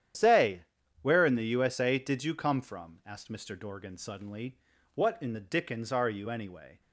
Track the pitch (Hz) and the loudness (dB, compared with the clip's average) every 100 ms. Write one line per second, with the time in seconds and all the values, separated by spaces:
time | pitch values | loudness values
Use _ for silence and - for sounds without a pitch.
0 | _ - 220 226 117 90 - _ _ _ | _ 2 6 8 6 0 -14 _ _ _
1 | 135 170 160 120 113 123 127 - 127 131 | 2 4 6 4 2 2 2 2 2 2
2 | 131 135 151 156 151 135 - 95 85 82 | 0 -2 -2 -2 0 0 -4 -12 -12 -18
3 | 101 104 - 107 - 95 107 98 95 90 | -16 -14 -10 -12 -10 -10 -10 -10 -12 -12
4 | - 101 104 104 123 - _ _ _ - | -10 -10 -10 -8 -8 -10 _ _ _ 0
5 | 214 226 127 110 98 - - 113 113 127 | 0 0 -6 -6 -2 -4 -2 -8 -2 0
6 | 123 101 107 117 101 87 67 82 _ | 0 -2 -6 -6 -8 -12 -18 -20 _